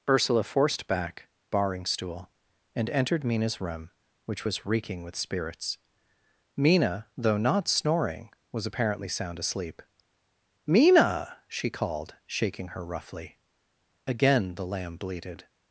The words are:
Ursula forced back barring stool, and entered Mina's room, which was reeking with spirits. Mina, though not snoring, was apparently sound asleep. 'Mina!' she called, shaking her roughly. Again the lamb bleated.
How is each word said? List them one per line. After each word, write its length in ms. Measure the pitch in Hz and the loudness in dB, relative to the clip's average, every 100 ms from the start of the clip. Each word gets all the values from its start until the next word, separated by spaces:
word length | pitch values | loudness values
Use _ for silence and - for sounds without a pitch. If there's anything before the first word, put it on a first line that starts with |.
| - | 4
Ursula 340 | 135 - 117 | 4 4 2
forced 440 | 98 139 143 - - | 2 2 2 0 -2
back 400 | 92 85 - - _ _ | 0 0 -8 -20 _ _
barring 340 | 101 101 92 | 0 0 -2
stool, 440 | 90 - 90 87 90 _ _ _ _ | -4 -4 -6 -8 -12 _ _ _ _
and 140 | 127 113 | -4 -2
entered 340 | 143 131 165 | 0 0 0
Mina's 380 | 131 113 110 - | 0 0 0 -2
room, 300 | 90 80 82 _ _ _ | -4 -6 -10 _ _ _
which 200 | - 104 | -8 -4
was 220 | 110 - | -4 -4
reeking 380 | 95 110 - 90 | -2 -2 -2 -10
with 120 | 85 | -8
spirits. 640 | - - 95 82 - - - _ _ _ _ _ _ _ | -10 -6 -4 -4 -8 -10 -10 _ _ _ _ _ _ _
Mina, 520 | - 143 180 110 92 - - | 2 4 6 4 0 -8 0
though 200 | 113 104 | 2 4
not 320 | 117 190 - | 2 2 0
snoring, 600 | - 151 170 113 82 101 _ _ | 0 0 0 0 -4 -12 _ _
was 160 | 117 104 | -6 -4
apparently 420 | - 110 101 98 | 0 0 0 -6
sound 300 | - 90 85 | -6 -6 -4
asleep. 420 | - 101 85 - - _ _ _ _ _ _ _ - | -6 -4 -6 -10 -20 _ _ _ _ _ _ _ 2
'Mina!' 680 | 180 320 370 123 85 - - _ | 6 8 8 6 0 -6 -14 _
she 220 | - 120 | -6 -4
called, 460 | - 98 76 78 - | -2 -2 -2 -6 -14
shaking 440 | _ - 104 - 90 | _ -2 -2 -2 -10
her 160 | 92 | -8
roughly. 520 | 87 85 - 90 82 _ _ _ _ _ _ _ - | -6 -8 -8 -12 -12 _ _ _ _ _ _ _ -6
Again 480 | 117 135 135 95 | 2 4 4 2
the 120 | 90 90 | -4 -4
lamb 300 | 95 90 82 | -4 -6 -6
bleated. 480 | 92 90 92 85 - _ _ | -6 -6 -8 -12 -16 _ _